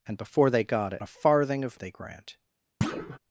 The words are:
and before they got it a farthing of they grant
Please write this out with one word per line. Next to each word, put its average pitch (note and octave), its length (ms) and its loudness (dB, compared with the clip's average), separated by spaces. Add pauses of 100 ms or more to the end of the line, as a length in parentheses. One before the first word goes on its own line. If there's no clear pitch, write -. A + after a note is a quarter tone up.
and G#2 100 -8
before C3+ 320 4
they A#2+ 140 4
got G2+ 300 -2
it - 100 -10
a G#2 40 -10
farthing C#3 580 2
of - 160 -10
they F#2 140 -10
grant - 480 -18 (920)